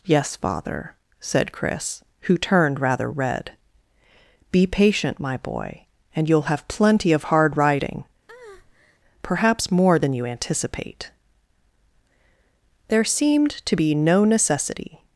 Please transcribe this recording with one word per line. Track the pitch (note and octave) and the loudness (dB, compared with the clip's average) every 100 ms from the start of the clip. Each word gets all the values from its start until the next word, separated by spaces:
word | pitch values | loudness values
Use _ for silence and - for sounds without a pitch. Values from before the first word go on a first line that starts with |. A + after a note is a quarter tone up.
"Yes, | - D3 - | 2 0 0
father," | - - D#2+ - D2 - _ _ _ | -6 -6 -6 -8 -10 -12 _ _ _
said | - C3+ - | -2 -2 -2
Chris, | - - - - - _ _ | -4 -6 -4 -8 -12 _ _
who | - E3+ | 0 0
turned | - F#3 D3+ C#3 | 2 2 2 0
rather | C3 B2+ A#2 | -2 -2 -4
red. | C#3+ C3 - - _ _ _ _ _ _ _ _ _ _ | -4 -4 -4 -8 _ _ _ _ _ _ _ _ _ _
"Be | F3+ | 2
patient, | F#3 - G#3 G3+ C#3+ - | 2 4 2 2 -4 -6
my | C#3 B2+ | -8 -6
boy, | - A#1 G1+ - _ _ _ | -8 -8 -10 -14 _ _ _
and | - D#3 | -4 2
you'll | D#3 D3 | 2 2
have | D3 - | -4 -6
plenty | - G#3+ G#3+ F3 | 2 4 4 2
of | D3+ | 0
hard | - D#3 D#3 C#3+ | 2 2 2 2
riding, | D3 C#3+ - - - _ _ A#4+ A#4 F#4 _ _ _ _ _ _ | 0 0 -4 -8 -16 _ _ -20 -20 -20 _ _ _ _ _ _
perhaps | - F3 A3+ A3+ - | -6 0 0 0 0
more | F3+ F#3 E3 | 2 4 4
than | C#3+ | 2
you | C3 | -2
anticipate." | A#2+ A#2+ - D#3 - - - - - _ _ _ _ _ _ _ _ _ _ _ _ _ _ _ _ _ - | -6 -8 -6 -4 -4 -8 -12 -14 -20 _ _ _ _ _ _ _ _ _ _ _ _ _ _ _ _ _ -2
There | A3+ | 0
seemed | A3 - D4 D4 D4 | 0 0 2 4 2
to | - - | -2 -4
be | F3 D#3 | 0 2
no | D3+ D#3 F#3 | 2 4 4
necessity | G#3 A3+ - C#3+ - - - - _ | 4 2 2 0 -2 -8 -12 -18 _